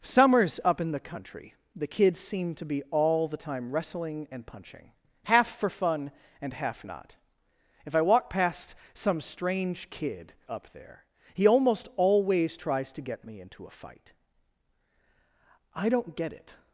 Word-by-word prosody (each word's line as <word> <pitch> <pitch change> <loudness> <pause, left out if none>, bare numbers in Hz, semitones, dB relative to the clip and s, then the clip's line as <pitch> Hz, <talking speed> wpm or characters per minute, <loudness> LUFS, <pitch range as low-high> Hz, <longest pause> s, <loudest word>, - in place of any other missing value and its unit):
Summers, 250 - +6
up 175 -1 +3
in 165 -1 -3
the 140 - -4
country, - - -14 0.2
the 150 - -5
kids 185 +2 +3
seem 175 -5 -5
to 165 - -11
be 145 -2 -3
all 160 +1 +2
the 150 -1 -8
time 130 -6 -8
wrestling 155 -1 -5
and 125 -3 -12
punching, - - -19 0.3
half 235 +2 +6
for 210 -3 -3
fun 160 -6 -2 0.3
and 140 -2 -7
half 130 - -6
not. - - -15 0.7
If 150 +1 -8
I 160 - +5
walk 220 +9 +4
past 180 -2 -1 0.2
some 190 -7 -1
strange 180 +1 -4
kid - - -8
up - - -10
there, - - -20 0.3
he 195 - +3
almost 245 0 +5
always 190 -3 +3
tries 135 0 -3
to 145 - -11
get 130 -3 -9
me 110 -3 -15
into 90 +1 -17
a - - -21
fight. - - -20 1.6
I 210 - -1
don't 235 -9 -1
get 165 -2 -4
it. - - -20
170 Hz, 160 wpm, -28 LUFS, 150-200 Hz, 1.6 s, Summers